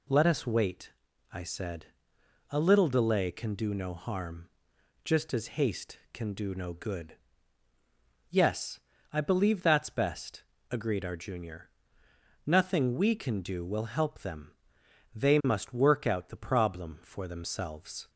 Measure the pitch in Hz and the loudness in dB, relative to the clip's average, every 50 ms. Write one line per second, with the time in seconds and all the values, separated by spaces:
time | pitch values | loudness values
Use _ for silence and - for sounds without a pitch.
0 | _ - 135 143 156 170 160 - - 123 110 117 107 92 - _ - - _ _ | _ 2 4 4 6 4 2 2 -2 0 2 2 2 2 -2 _ -18 -20 _ _
1 | _ _ _ _ _ _ - 90 87 - - - 92 87 85 82 - - _ _ | _ _ _ _ _ _ -10 -10 -8 -8 -6 -6 -6 -6 -6 -8 -12 -16 _ _
2 | _ _ _ _ _ _ _ _ _ _ - 147 160 175 202 202 185 147 123 127 | _ _ _ _ _ _ _ _ _ _ -2 0 4 6 6 6 6 4 4 2
3 | 113 113 110 101 95 90 - - - 110 101 98 110 104 101 98 92 92 87 85 | 4 4 2 2 0 0 -2 -4 -4 -4 -2 -2 -2 -2 -2 -2 -4 -4 -6 -6
4 | - 120 107 95 90 85 85 85 85 _ _ _ _ _ _ _ _ _ _ _ | -6 -6 -4 -4 -4 -6 -8 -12 -14 _ _ _ _ _ _ _ _ _ _ _
5 | _ - 160 151 - - - 117 104 - - - 143 117 - - - - - - | _ 0 0 0 0 -2 -4 -4 -4 -4 -2 0 0 0 0 -4 -12 -16 -20 -20
6 | _ _ - - 117 107 98 101 104 98 92 95 92 87 85 85 - 110 98 85 | _ _ -10 -6 -6 -6 -4 -4 -4 -4 -4 -4 -6 -6 -8 -6 -6 -6 -6 -6
7 | 80 78 - _ _ _ _ _ _ _ _ _ _ _ _ _ _ _ _ _ | -8 -12 -18 _ _ _ _ _ _ _ _ _ _ _ _ _ _ _ _ _
8 | _ _ _ _ _ _ - 185 170 113 92 - - - - - _ _ _ _ | _ _ _ _ _ _ 2 4 4 4 2 -2 -10 -12 -12 -16 _ _ _ _
9 | _ _ - 151 147 - 185 185 196 208 220 170 - 170 156 147 - - _ - | _ _ -4 -2 0 2 2 4 4 2 2 2 4 4 4 4 2 -4 _ 0
10 | 104 87 80 - - - - - _ _ _ _ _ _ - 117 104 113 104 98 | 0 0 -2 -8 -14 -16 -18 -20 _ _ _ _ _ _ -6 -4 -2 0 -2 0
11 | 90 90 90 85 - - 95 87 87 82 80 82 - _ _ _ _ _ _ _ | -2 -4 -6 -6 -8 -8 -8 -8 -8 -10 -12 -14 -16 _ _ _ _ _ _ _
12 | _ _ _ _ _ _ _ _ _ 143 165 185 180 - - 165 131 123 120 139 | _ _ _ _ _ _ _ _ _ 4 4 4 4 4 2 2 2 2 2 2
13 | 196 226 226 - - 135 110 98 87 - 92 87 87 90 104 107 110 107 110 143 | 2 2 2 0 -2 -2 -2 -2 -2 -4 -4 -4 -4 -4 -4 -4 -4 -4 -2 -2
14 | 156 147 - - - 95 80 78 73 - _ _ _ _ _ _ _ _ _ _ | -2 -2 -2 -8 -8 -8 -8 -8 -14 -18 _ _ _ _ _ _ _ _ _ _
15 | _ _ - 110 123 139 147 151 143 131 113 98 - - - 120 135 147 147 - | _ _ -8 0 4 4 4 4 4 2 0 0 -2 -6 0 4 4 4 4 4
16 | - 120 98 90 - _ - - - - 135 123 113 107 92 90 87 80 76 73 | 2 0 0 0 -4 _ -14 -14 -4 0 2 4 4 2 0 -4 -8 -10 -10 -12
17 | - - - - 95 87 87 87 82 - - - 92 80 78 78 - - - - | -18 -14 -10 -8 -8 -6 -8 -8 -8 -6 -6 -6 -6 -6 -8 -12 -14 -14 -14 -14
18 | - _ _ | -14 _ _